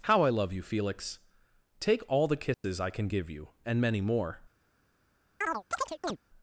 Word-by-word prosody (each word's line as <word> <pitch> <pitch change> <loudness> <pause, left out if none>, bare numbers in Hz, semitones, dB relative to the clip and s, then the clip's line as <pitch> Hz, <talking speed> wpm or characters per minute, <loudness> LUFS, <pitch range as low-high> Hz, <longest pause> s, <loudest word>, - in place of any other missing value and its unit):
How 215 0 +8
I 135 - +7
love 105 -6 +2
you, 95 -1 -5
Felix! 100 -3 -3 0.6
Take 220 +3 +4
all 140 +4 +5
the 150 -2 +2
kisses 115 -10 -2
I 90 0 0
can 105 +2 -3
give 95 -4 -2
you 75 0 -11 0.2
and 115 +1 +2
many 115 -3 +3
more. 115 +4 0
110 Hz, 150 wpm, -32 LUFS, 95-130 Hz, 0.6 s, How